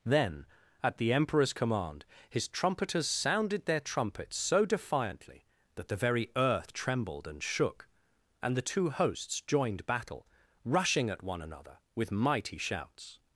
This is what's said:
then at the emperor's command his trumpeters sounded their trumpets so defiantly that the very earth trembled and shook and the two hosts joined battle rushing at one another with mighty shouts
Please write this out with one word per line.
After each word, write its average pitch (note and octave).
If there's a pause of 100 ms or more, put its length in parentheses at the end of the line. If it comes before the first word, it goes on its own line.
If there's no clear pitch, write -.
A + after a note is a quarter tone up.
then A2 (340)
at B2
the A#2
emperor's C#3+
command F#2+ (240)
his -
trumpeters F3+
sounded G3+
their D#3+
trumpets -
so -
defiantly A#2+ (300)
that -
the A2+
very A#2+
earth B2+
trembled G2
and D2+
shook - (540)
and B2
the B2+
two F3+
hosts -
joined B2
battle A#2 (400)
rushing C3
at F#2
one F2+
another D2 (160)
with A2+
mighty A#2
shouts - (160)